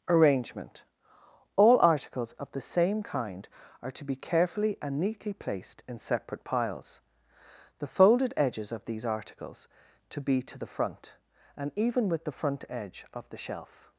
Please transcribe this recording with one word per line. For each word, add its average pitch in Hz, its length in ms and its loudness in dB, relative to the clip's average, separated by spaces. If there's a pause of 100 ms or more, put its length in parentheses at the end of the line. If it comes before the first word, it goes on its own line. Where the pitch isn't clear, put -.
Arrangement 139 720 2 (720)
All 226 240 8
articles 139 540 2
of - 180 -10
the 135 100 -6
same 196 400 0
kind 107 460 -6 (340)
are 131 100 -6
to - 120 -8
be 135 120 -4
carefully 180 640 0
and 139 180 -4
neatly 208 340 -4
placed - 540 -6
in 120 120 -8
separate - 440 -4
piles. 110 580 -4 (800)
The 143 80 -6
folded 226 480 6
edges 123 360 0
of 113 140 -8
these 113 200 -6
articles 107 600 -6 (420)
to - 120 -6
be 131 220 0
to - 140 -12
the 123 100 -8
front, - 500 -6 (380)
and 143 200 -6
even 233 340 0
with 165 160 -2
the 147 60 -2
front 139 380 -4
edge 110 460 -10
of - 160 -12
the 107 80 -12
shelf. - 500 -10 (100)